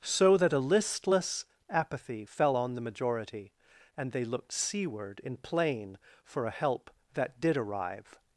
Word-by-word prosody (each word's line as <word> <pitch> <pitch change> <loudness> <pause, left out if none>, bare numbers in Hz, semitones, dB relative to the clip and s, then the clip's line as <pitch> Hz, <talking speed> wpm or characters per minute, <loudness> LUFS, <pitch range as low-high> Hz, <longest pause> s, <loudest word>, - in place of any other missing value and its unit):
So 190 0 +7
that 175 -4 +4
a 140 - +5
listless 190 +3 +2 0.2
apathy 130 -8 -2
fell 135 +5 +3
on 125 0 -1
the 120 - -6
majority, 110 -3 -4 0.4
and 130 -2 -5
they 125 -2 -1
looked 120 +1 -6
seaward 105 - -2
in 125 - -7
plain 130 - -1 0.3
for - - -4
a - - -3
help - - -1 0.2
that 125 - -3
did 160 -3 +3
arrive. 100 -4 -5
125 Hz, 150 wpm, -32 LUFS, 110-165 Hz, 0.4 s, So